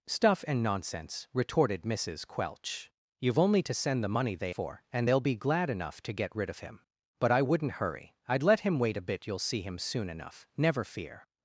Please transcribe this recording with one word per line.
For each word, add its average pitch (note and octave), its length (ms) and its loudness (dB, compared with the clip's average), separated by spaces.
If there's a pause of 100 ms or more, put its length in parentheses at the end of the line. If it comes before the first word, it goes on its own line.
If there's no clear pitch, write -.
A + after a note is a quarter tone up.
"Stuff - 400 4
and C3 160 2
nonsense!" F#2+ 680 -4
retorted B2 540 2
Missus G2+ 400 -4
Quelch. - 640 -6 (300)
"You've B2 180 2
only G3 240 6
to - 120 -4
send C3 300 0
the G2+ 60 0
money A2+ 240 0
they F2+ 200 -4
for, E2 420 -6
and A#2+ 180 0
they'll C3 140 4
be C3 140 0
glad D3+ 340 0
enough F2+ 320 -6
to A#2+ 120 -8
get G2 220 -4
rid G2+ 140 -2
of E2 100 -10
him. - 240 -14 (360)
But A#2 120 4
I C3 120 6
wouldn't D3 300 0
hurry; - 420 -6 (120)
I'd C3 160 0
let G#3 180 6
him F3 180 0
wait A2+ 180 2
a G2+ 40 -4
bit F#2+ 260 -4
you'll G2 120 -4
see - 220 -2
him F2+ 160 -6
soon G#2 320 -4
enough, - 380 -12 (100)
never C#3+ 260 2
fear." - 420 -10 (200)